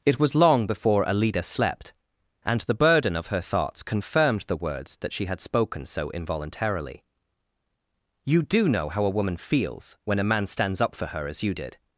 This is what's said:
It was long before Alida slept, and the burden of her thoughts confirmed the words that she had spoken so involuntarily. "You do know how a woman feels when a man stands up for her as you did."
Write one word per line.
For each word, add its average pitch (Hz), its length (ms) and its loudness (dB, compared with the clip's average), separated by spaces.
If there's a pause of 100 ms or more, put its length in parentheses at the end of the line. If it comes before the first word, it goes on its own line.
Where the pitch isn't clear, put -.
It 131 140 4
was 143 140 2
long 147 320 6
before 104 420 2
Alida 101 360 0
slept, - 500 -2 (500)
and 117 180 0
the - 120 -2
burden 139 420 4
of 82 120 -4
her 92 140 -2
thoughts - 420 -4
confirmed 113 640 0
the 92 80 0
words 76 460 -6
that - 120 -6
she 104 120 -4
had 90 140 -4
spoken 110 460 -2
so 76 240 -4
involuntarily. 80 960 -6 (1200)
"You 160 160 4
do 196 300 4
know 87 180 2
how 92 160 0
a 101 60 4
woman 98 260 0
feels 85 720 -4
when 101 140 0
a 98 40 0
man 104 240 0
stands 95 320 -2
up 117 160 -2
for 87 120 -6
her 76 200 -6
as 76 160 -4
you 101 100 0
did." 67 240 -10 (200)